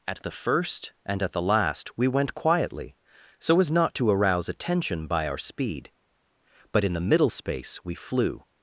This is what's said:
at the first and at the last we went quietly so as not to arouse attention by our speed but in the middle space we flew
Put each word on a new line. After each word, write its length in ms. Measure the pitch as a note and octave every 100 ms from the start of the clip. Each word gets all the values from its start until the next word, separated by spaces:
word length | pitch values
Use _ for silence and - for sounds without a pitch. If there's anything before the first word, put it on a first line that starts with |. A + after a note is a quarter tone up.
| -
at 160 | F#2+
the 80 | F2+
first 640 | - - D3 F3+ - - _
and 160 | - G2
at 80 | F#2+
the 100 | F2
last 560 | F2+ G#2+ E2+ D2 - -
we 100 | B2+
went 260 | C3+ C#3
quietly 640 | - D#3 E3+ G#2 D2 C2 _ _ - - _
so 200 | - E3+
as 120 | D#3
not 220 | E3 E3
to 140 | - A2+
arouse 400 | G2 G2+ F2+ F2
attention 580 | - - F3 - E2+ D#2
by 200 | E2+ D2+
our 100 | C#2
speed 540 | - - B2+ D2+ - _ _ _ _ _ _ _ _
but 120 | G#2+
in 100 | G2
the 80 | E2+
middle 280 | F2+ D#3+ C#3
space 520 | - - C#2 - -
we 100 | F2+
flew 500 | E2+ - B2+ G2+ A1 _ _